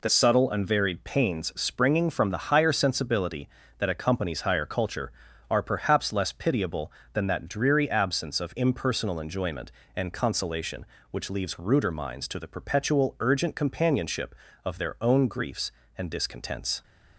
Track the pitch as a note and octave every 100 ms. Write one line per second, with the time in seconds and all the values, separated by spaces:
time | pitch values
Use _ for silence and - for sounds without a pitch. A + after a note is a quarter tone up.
0 | A2 - A#2+ A#2+ C3 G#2 F#2+ G#2 G2 F2
1 | - C#3 A2+ D#2+ D#2+ - - - B2+ D#3
2 | E3+ - G#2 F2 - D3 D#3+ - C#3 -
3 | B2+ A2+ F2+ D#2+ C#2+ - - - G2 F2+
4 | - B2 F2+ D#2 G2+ F2+ D2+ - A2 -
5 | C2+ - - - - G#2+ - G2+ - D3+
6 | - G#2 F#2+ - E3+ B2+ F2+ F2 D2+ -
7 | - - G2 E2+ E2+ G#2 B2+ D3 D3 G#2+
8 | F#2+ - D#2 - F2 - B2+ B2+ C3 A#2+
9 | G#2+ E2+ D#2 F#2+ F2+ C#2 A1+ - _ -
10 | F2+ - A#2 G2+ F2+ E2 D#2 C2+ - -
11 | _ G2+ - G2 F#2 - F2+ C#3+ G#2 D#2
12 | C#2 B1+ - - - - - C#3 - D3
13 | C3+ - A#2+ C#3 E3+ - C#3+ - E3 B2
14 | D#2+ - C2+ - - - F#2 F2+ E2+ -
15 | A#2 C3+ B2+ - C#2+ - - _ _ -
16 | F2+ E2 - B1 - A#1 - - _ _
17 | _